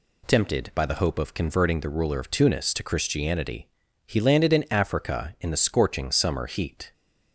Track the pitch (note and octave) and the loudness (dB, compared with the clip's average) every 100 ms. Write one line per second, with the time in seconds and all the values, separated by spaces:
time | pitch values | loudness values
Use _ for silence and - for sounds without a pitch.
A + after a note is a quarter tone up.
0 | _ _ - B2 G2+ C2+ - - D2+ D2 | _ _ 2 2 4 -2 -2 -4 -2 0
1 | E2+ - D#2 - E2 F2+ F2 E2 D2 D2+ | 0 0 -6 -4 -2 2 2 0 -2 -2
2 | D#2+ C#2 B1+ - C#3 D#2+ - - - D#2+ | -2 -2 -4 2 2 2 -4 -6 -4 -4
3 | - D2 D2 E2+ C2+ A#1 - _ _ _ | -2 -2 -2 -2 -4 -8 -14 _ _ _
4 | _ A2 A#2 D3+ E3 D#3 - G#2+ G2 D#2 | _ 0 4 4 4 2 2 -2 0 -2
5 | - B1+ C#2+ - E2 D#2 - B2 G2+ - | -4 -6 -6 -8 -4 -2 0 2 2 0
6 | C2+ - F2+ C2+ A#1+ - E2+ _ - _ | -4 -2 0 -2 -6 -4 -6 _ -20 _
7 | _ _ _ | _ _ _